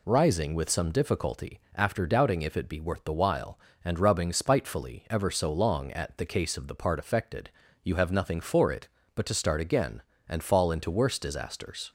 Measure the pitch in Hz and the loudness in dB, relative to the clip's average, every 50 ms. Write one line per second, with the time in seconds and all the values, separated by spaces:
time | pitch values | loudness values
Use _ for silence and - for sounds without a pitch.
0 | _ 90 113 139 170 170 98 82 76 71 80 80 78 - - - 85 82 78 135 | _ 4 4 6 6 6 4 2 -2 -2 0 -2 0 0 0 0 0 2 2 0
1 | 147 - 107 - - 67 60 - 87 - - - _ _ - - 101 98 - - | 2 2 0 0 0 -4 -4 -6 -10 -12 -12 -18 _ _ -2 0 0 0 0 -2
2 | 92 80 113 120 143 127 95 85 76 76 - 90 - - 78 78 78 85 80 - | 0 2 4 4 4 4 2 0 -2 -2 -2 -4 -6 -4 -8 -6 -4 -6 -6 -4
3 | _ 80 78 80 92 98 82 65 - - - _ - - _ _ - 87 87 80 | _ -4 0 0 2 0 0 -2 -6 -10 -14 _ -20 -20 _ _ -4 -4 0 4
4 | 95 104 98 87 85 87 87 - - - 135 135 - - - 82 65 64 62 98 | 4 4 4 4 0 0 -2 0 4 4 4 4 2 -2 -6 -6 -6 -6 -10 -14
5 | _ _ 113 107 98 87 - - - 80 76 85 107 113 90 71 67 69 - 80 | _ _ -2 0 0 0 -2 0 -2 -2 0 2 2 2 2 0 -4 -6 -6 -6
6 | 80 - - - 90 - - 98 85 - - - 67 71 - - - 92 82 73 | -8 -8 -6 -8 -8 -2 -2 -2 -2 -2 -4 -8 -8 -10 -12 -4 -2 -2 -2 -2
7 | - - - 113 - _ - 57 - - _ _ _ _ _ _ _ 90 90 90 | -2 -2 -2 -2 -2 _ -12 -12 -12 -14 _ _ _ _ _ _ _ -2 2 2
8 | 92 85 95 98 90 - 85 82 - - - 170 143 78 69 - - _ _ _ | 2 2 2 0 0 0 -4 -4 -4 2 4 4 4 4 2 -4 -8 _ _ _
9 | _ _ _ - - - 113 - - 87 78 76 85 90 - 131 85 62 55 58 | _ _ _ -6 -4 -2 -2 0 0 0 0 0 0 0 0 0 0 -2 -6 -12
10 | - _ _ _ _ - - 82 - - 101 95 90 85 82 82 - 85 82 104 | -16 _ _ _ _ -6 -6 -6 2 4 4 6 6 4 2 0 -2 -2 0 0
11 | 131 131 - - - 71 71 69 - - - - - - - - - - | 0 0 0 -4 -6 -6 -6 -6 -6 -8 -10 -12 -12 -14 -12 -14 -14 -12